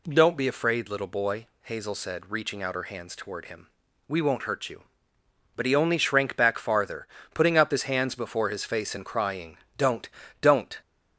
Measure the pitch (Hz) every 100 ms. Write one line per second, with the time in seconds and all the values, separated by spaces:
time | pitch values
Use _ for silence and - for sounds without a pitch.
0 | - 147 165 165 131 - 117 117 107 101
1 | 95 101 101 107 110 _ - 113 104 98
2 | 98 90 92 110 110 101 92 90 90 95
3 | 87 - - 87 - 87 90 _ _ _
4 | - 156 147 123 - 101 - 80 _ _
5 | _ _ _ _ _ - 123 139 165 165
6 | - 139 135 - 117 - - 107 98 78
7 | - - - - 165 165 151 135 - 131
8 | 131 - 113 113 107 101 - 117 104 98
9 | 95 117 101 95 82 - _ - 135 113
10 | - - - _ 143 139 - - _ _
11 | _